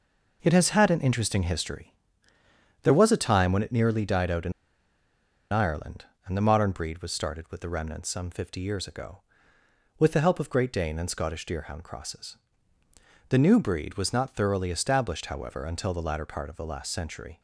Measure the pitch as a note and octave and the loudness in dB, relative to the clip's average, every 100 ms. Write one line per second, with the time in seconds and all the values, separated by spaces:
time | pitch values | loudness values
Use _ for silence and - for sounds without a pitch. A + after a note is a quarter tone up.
0 | _ _ _ _ F3 F3+ E3 G#3 G#3 E3+ | _ _ _ _ 4 4 4 4 4 4
1 | C3 A#2+ G#2 G2+ E2+ D#2+ - D2+ - _ | 2 0 0 0 0 -2 -6 -10 -14 _
2 | _ _ _ _ _ _ _ _ - C#3 | _ _ _ _ _ _ _ _ 4 6
3 | A3 - - G2+ F2+ F#2+ A2 A#2+ A2+ A2+ | 6 4 4 4 6 2 2 2 2 2
4 | G2+ F#2 F2 E2+ F2+ - _ _ _ _ | 0 0 2 -2 -2 -8 _ _ _ _
5 | _ _ _ _ _ G#2+ F#2+ D#2 - D#2+ | _ _ _ _ _ 0 0 -2 -10 -16
6 | - _ - F#2+ G#2+ G#2+ G2+ F2+ D#2+ E2 | -18 _ -4 0 4 4 4 0 -6 -6
7 | E2+ - D#2+ D#2 D#2+ E2+ E2+ E2+ D#2+ D#2+ | -8 -6 -6 -6 -12 -12 -6 -6 -6 -8
8 | F2 G2 F2+ - F2+ F#2+ F#2 G2+ - - | -8 -6 -8 -8 -10 -8 -6 -6 -8 -12
9 | - F2+ _ _ _ _ _ _ _ _ | -14 -16 _ _ _ _ _ _ _ _
10 | D#3 D#3+ E3 F3+ D3 B2+ B2+ G2+ D#2+ D#2 | 4 4 2 0 0 0 0 -2 -2 -2
11 | F2 - D#2+ D#2+ - E2 - D2+ - - | -4 -4 -6 -6 -6 -6 -6 -14 -12 -12
12 | - - - - _ _ _ _ _ _ | -12 -14 -16 -18 _ _ _ _ _ _
13 | _ _ _ C3 D3+ A#3 - E2 - - | _ _ _ 4 6 6 4 -4 -4 -6
14 | F#2+ A#2+ C3 - G2+ G2 F#2 E2+ - C3+ | -2 -2 -2 0 0 0 -2 -4 0 0
15 | A2 D#2+ - C#2 A#1+ C2 C#2+ E2+ G2+ F2 | 0 -6 -8 -8 -8 -8 -6 -4 -4 -4
16 | E2 D2+ D2+ - D2 D#2+ D#2+ C#2 - - | -4 -4 -6 -8 -10 -10 -8 -8 -6 -6
17 | D#2+ - - D#2 | -6 -10 -14 -16